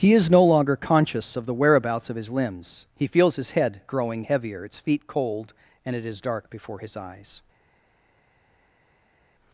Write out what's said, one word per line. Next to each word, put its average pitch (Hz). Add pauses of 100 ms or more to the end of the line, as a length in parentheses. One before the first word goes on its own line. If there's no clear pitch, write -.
He 196
is 185
no 180
longer 151
conscious 156
of 120
the 123
whereabouts 120
of 120
his 113
limbs, 110
he 147
feels 170
his 131
head 117
growing 117
heavier, 110
its -
feet -
cold, 113 (320)
and 127
it 117
is 107
dark 113
before 107
his 107
eyes. 98 (2000)